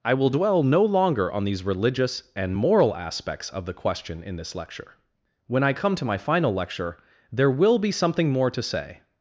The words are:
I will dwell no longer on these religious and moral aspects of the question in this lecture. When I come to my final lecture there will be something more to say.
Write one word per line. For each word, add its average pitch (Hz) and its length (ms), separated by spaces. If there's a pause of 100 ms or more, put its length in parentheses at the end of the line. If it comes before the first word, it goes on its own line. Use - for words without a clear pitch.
I 123 120
will 135 160
dwell 175 340
no 151 200
longer 185 460
on 101 140
these 98 200
religious 120 680
and 95 240
moral 139 400
aspects 82 540
of 92 160
the 90 80
question 85 500
in 92 140
this 80 180
lecture. - 380 (540)
When 131 160
I 139 100
come 196 220
to 147 100
my 104 120
final 147 360
lecture 90 460 (340)
there 135 180
will 190 260
be 202 140
something 170 400
more 131 180
to 123 140
say. 76 380 (200)